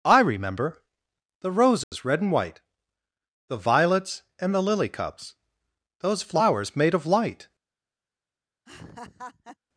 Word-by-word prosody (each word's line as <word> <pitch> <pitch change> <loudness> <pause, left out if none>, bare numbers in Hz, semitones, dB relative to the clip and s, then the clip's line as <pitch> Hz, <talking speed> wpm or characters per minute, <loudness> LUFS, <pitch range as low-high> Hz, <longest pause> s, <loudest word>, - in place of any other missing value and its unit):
I - - +8
remember, 95 -2 -3 0.6
The 185 - -4
roses, 235 +2 +2
red 140 +7 0
and 205 -2 0
white, 90 - -2 0.9
The - - -6
violets, 185 +9 +2 0.2
and 185 +1 -2
the 190 -1 +1
lily 210 +2 0
cups, - - -9 0.6
Those 195 +2 -1
flowers 215 - +1
made 155 +5 +2
of 170 -4 0
light! 205 +7 -1
185 Hz, 110 wpm, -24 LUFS, 145-205 Hz, 0.9 s, I